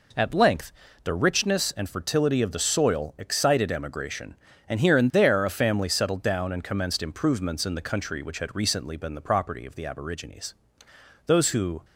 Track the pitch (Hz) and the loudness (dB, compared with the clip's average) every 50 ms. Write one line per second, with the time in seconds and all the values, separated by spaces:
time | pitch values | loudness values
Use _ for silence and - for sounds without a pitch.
0 | _ _ - - 110 - - 180 233 196 95 78 - - - - - - _ _ | _ _ -2 -2 0 0 4 4 4 4 4 0 -6 -12 -20 -20 -20 -20 _ _
1 | _ 87 85 87 120 180 180 - - 196 196 185 - - - - 101 - - 95 | _ -4 0 2 2 2 2 2 0 0 0 0 -2 -4 -4 -6 -8 -6 -6 -8
2 | - - - 151 151 147 139 127 113 95 87 85 - - - 165 151 120 87 73 | -6 0 0 2 2 2 2 2 0 0 -2 -2 -2 0 2 2 4 4 2 0
3 | 76 76 _ - - _ - - - 143 147 131 107 87 87 76 71 71 69 71 | -4 -6 _ -16 -8 _ -2 2 4 4 4 4 2 0 0 -4 -4 -6 -8 -8
4 | 69 71 - - 55 52 - _ _ - - _ _ - 117 107 143 180 160 131 | -8 -8 -8 -10 -12 -14 -16 _ _ -20 -20 _ _ -4 -2 2 4 6 6 6
5 | 123 127 - 196 208 143 104 98 98 98 - - 123 113 104 101 95 87 - - | 6 4 6 6 6 6 4 4 2 -2 0 2 2 2 2 2 0 0 0 -2
6 | 107 95 95 95 - 107 95 90 92 92 92 90 - - 107 98 92 90 - - | 0 -2 -2 -2 -2 -2 0 0 -2 -4 -4 -6 -6 -4 -4 -2 -2 -2 -2 -4
7 | 87 80 - - - 156 139 101 92 87 82 76 - 98 87 80 - - - 101 | -6 -6 -6 -2 0 0 0 0 -2 -4 -4 -4 -4 -4 -4 -6 -6 -4 -6 -6
8 | - - 82 71 69 - - - 85 - - 98 107 98 - 98 60 71 82 80 | -4 -6 -8 -8 -8 -8 -8 -8 -8 -6 -4 -2 0 0 0 -2 -6 -8 -8 -8
9 | 82 82 76 73 - - 110 98 90 - 82 60 60 67 - - 80 73 64 69 | -8 -8 -8 -10 -2 0 0 0 0 -2 -10 -10 -12 -12 -12 -10 -8 -8 -8 -8
10 | 71 80 87 82 - 53 - - - - - _ _ _ _ _ - _ - - | -8 -8 -8 -8 -10 -16 -16 -14 -14 -14 -14 _ _ _ _ _ -20 _ -20 -20
11 | - - - _ _ - 160 170 156 - - 117 95 90 82 76 - _ _ | -20 -20 -20 _ _ 4 4 4 4 2 2 2 0 0 -2 -6 -10 _ _